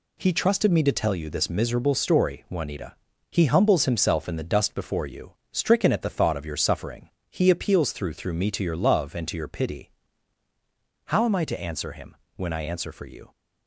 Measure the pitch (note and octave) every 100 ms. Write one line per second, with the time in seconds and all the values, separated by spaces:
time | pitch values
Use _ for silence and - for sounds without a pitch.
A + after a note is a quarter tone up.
0 | _ _ F#3 F3 F#3+ G3 G#3 E3+ C#3+ -
1 | A2 F#2 D#2 D2+ - F2 A#2 A#2+ C3 C3+
2 | - D#3 D#2+ C#2 _ F2 D2+ C#2+ C2 _
3 | _ _ _ - D3 D3+ G#3 F3+ - A#2
4 | - D#2+ - E2 E2 G#2 G#2 - - F#2
5 | D2+ C2+ C2 _ _ - - A3+ E3+ G#2
6 | G2 - F2 D2 D2+ D2 - F2+ D2 B1
7 | - _ _ - F3+ F3 - F#3+ C#3+ -
8 | F#2 D#2 F#2+ E2 G2+ - F2+ E2 A2+ F#2
9 | D2 E2+ E2 E2 D2 - B2+ D2 - _
10 | _ _ _ _ _ _ _ _ _ _
11 | - E3+ A#3 F#3 D#3+ A2+ F2 D#2+ D#2 C#2
12 | B1 - _ - F2+ D#2+ D2+ F2 D#2+ -
13 | C2+ A#1+ - _ _ _